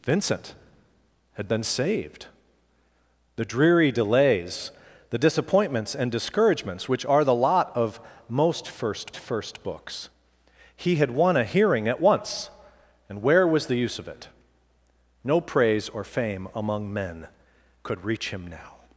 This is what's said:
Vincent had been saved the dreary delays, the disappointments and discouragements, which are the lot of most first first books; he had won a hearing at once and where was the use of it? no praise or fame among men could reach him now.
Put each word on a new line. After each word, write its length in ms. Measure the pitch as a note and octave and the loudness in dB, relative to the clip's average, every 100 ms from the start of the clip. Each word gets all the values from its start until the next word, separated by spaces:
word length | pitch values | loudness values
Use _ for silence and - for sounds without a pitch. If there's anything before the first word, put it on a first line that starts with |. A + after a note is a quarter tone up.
Vincent 520 | - F3 - G2+ - - - _ _ _ _ _ _ | 0 0 0 -4 -6 -20 -20 _ _ _ _ _ _
had 140 | - F#2+ | -12 -4
been 160 | A2+ | -2
saved 640 | A2+ - D3 G#3 D2+ - - _ _ _ _ _ _ _ _ _ _ - | -2 -2 -2 -2 -6 -14 -20 _ _ _ _ _ _ _ _ _ _ -8
the 80 | |
dreary 460 | G#2+ A#2 D#3+ E3+ D3+ | -4 2 4 6 4
delays, 800 | B2 G#2 B2 C#3+ G2+ F2 - - - - - _ | 2 2 4 4 2 -2 -10 -12 -16 -20 -20 _
the 80 | A#2 | 0
disappointments 800 | D3+ D#3 - F#3+ G3 B2 G#2+ | 2 0 2 2 2 -2 -4
and 160 | C#3+ B2 | -4 -2
discouragements, 760 | A2+ - - A3 E3+ G#2 F2+ - | -2 -4 2 2 2 -4 -10 -4
which 160 | B2+ | -2
are 180 | - C#3+ | 2 2
the 100 | C#3+ | 4
lot 380 | A#2+ C3 F3+ - | 4 4 4 2
of 260 | B2 A2+ - - - - | 0 -2 -4 -20 -20 -6
most 400 | B2 E3 - - | 0 0 0 -10
first 480 | - A2+ G2 - - | -6 -6 -6 -10 -16
first 460 | - A2+ - - | -6 -6 -6 -12
books; 460 | G2 E2 - - - _ _ _ _ _ - | -12 -10 -12 -14 -14 _ _ _ _ _ -20
he 220 | _ F3 E3 | _ -2 2
had 160 | C#3 | 2
won 240 | B2 F3+ D#3 | 2 2 2
a 80 | |
hearing 420 | A2 F3+ G#3 D3+ G#2+ | 2 2 4 2 0
at 140 | C3 | 2
once 500 | F3+ E3+ - - - - - _ _ _ _ | 2 2 -2 -10 -10 -16 -20 _ _ _ _
and 120 | G2+ | -2
where 240 | A2+ E3+ F3+ | 4 6 6
was 200 | D#3 - | 2 0
the 80 | B2 | 0
use 240 | A#2 - | 0 -4
of 80 | E2 | -12
it? 220 | C#2+ - _ _ _ _ _ _ _ _ _ | -16 -20 _ _ _ _ _ _ _ _ _
no 200 | B2+ E3 | 0 0
praise 480 | - C#3+ A#2 G#2+ - | 2 2 4 2 -2
or 160 | A2 G2 | -10 -6
fame 420 | - A2+ G2 F#2 A2+ | -4 -2 -4 -6 -6
among 380 | G#2+ G#2 G#2 | -4 -4 -4
men 340 | G#2 F#2+ E2 D#2+ _ _ _ _ _ | -6 -6 -10 -16 _ _ _ _ _
could 220 | - G2+ G2 | -8 -6 -4
reach 240 | A2+ - | -4 -6
him 180 | G2 F2 | -10 -12
now. 300 | D#2 - - _ | -16 -20 -20 _